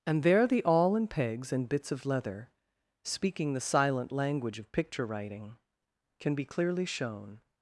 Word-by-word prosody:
And 155 -2 +1
there 200 +8 +7
the 250 -5 +2
awl 170 +4 +5
and 220 -1 0
pegs 130 - -3
and 130 -2 -2
bits 145 0 -2
of 140 -2 -5
leather, 120 -5 -4 0.5
speaking 175 -7 -2
the 130 - -3
silent 135 0 +2
language 135 -5 -2
of 110 0 -17
picture 160 -5 -2
writing, 105 0 -9 0.6
can 145 -1 -1
be 145 - -3
clearly 180 +5 -1
shown. 105 - -6
140 Hz, 165 wpm, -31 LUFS, 115-165 Hz, 0.6 s, there